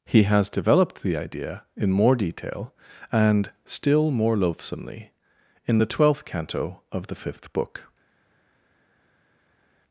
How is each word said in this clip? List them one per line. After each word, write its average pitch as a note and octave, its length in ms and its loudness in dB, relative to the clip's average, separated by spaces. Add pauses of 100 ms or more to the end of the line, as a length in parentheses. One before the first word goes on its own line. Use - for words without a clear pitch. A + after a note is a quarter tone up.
He A2 180 6
has G2+ 260 2
developed D3 540 2
the F2+ 120 0
idea D2+ 480 -8 (120)
in G2 160 0
more G#2+ 240 4
detail, G#2 580 -6 (380)
and G#2+ 400 2 (140)
still D3+ 460 0
more A2+ 240 0
loathsomely, E2 760 -4 (540)
in A2+ 140 2
the A2 80 4
twelfth D3+ 380 2
canto E2 640 -6
of F2+ 180 -6
the F#2 80 -8
fifth - 360 -10
book. - 380 -6 (2000)